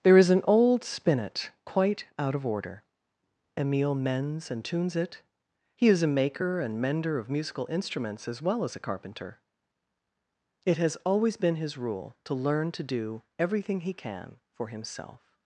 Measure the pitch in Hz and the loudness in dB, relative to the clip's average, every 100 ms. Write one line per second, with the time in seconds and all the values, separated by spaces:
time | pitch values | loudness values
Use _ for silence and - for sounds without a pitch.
0 | 185 190 180 185 - 214 240 247 - - | 10 10 10 6 6 6 6 4 -2 -2
1 | - 135 104 - - _ - - 196 208 | 0 2 -2 -8 -12 _ -4 0 0 -2
2 | - - 139 139 131 104 90 95 _ _ | -8 -6 -4 -2 -4 -4 -6 -14 _ _
3 | _ _ _ _ _ - 139 139 143 139 | _ _ _ _ _ -4 0 0 0 0
4 | 131 131 143 156 - 117 - 175 175 165 | -2 -2 -4 -8 -8 -8 -4 -4 -2 -2
5 | 175 - _ _ _ _ _ _ 233 185 | -6 -10 _ _ _ _ _ _ 4 6
6 | 160 139 139 - 180 180 123 110 127 156 | 4 2 0 0 -4 -2 -2 -2 0 0
7 | 160 147 110 143 151 - 123 165 - 147 | -2 -4 -2 -4 -4 -8 -4 -4 -4 -6
8 | 110 107 - 120 165 233 151 165 - 95 | -6 -6 -8 -4 -2 -2 -4 -6 -8 -8
9 | 92 107 92 - _ _ _ _ _ _ | -8 -12 -14 -14 _ _ _ _ _ _
10 | _ _ _ _ _ _ 185 160 165 - | _ _ _ _ _ _ 0 2 0 0
11 | 185 202 226 - 175 160 156 143 120 98 | 0 2 2 2 0 0 -6 -6 -6 -6
12 | 113 - - 135 139 151 165 - 143 123 | -8 -16 -6 -2 0 0 -2 -6 -6 -4
13 | 110 110 _ - 175 214 196 190 170 185 | -4 -8 _ -6 -2 -2 -4 -6 -6 -8
14 | 117 95 - - _ _ 110 110 110 - | -10 -10 -12 -18 _ _ -8 -8 -12 -12
15 | - - _ _ | -14 -18 _ _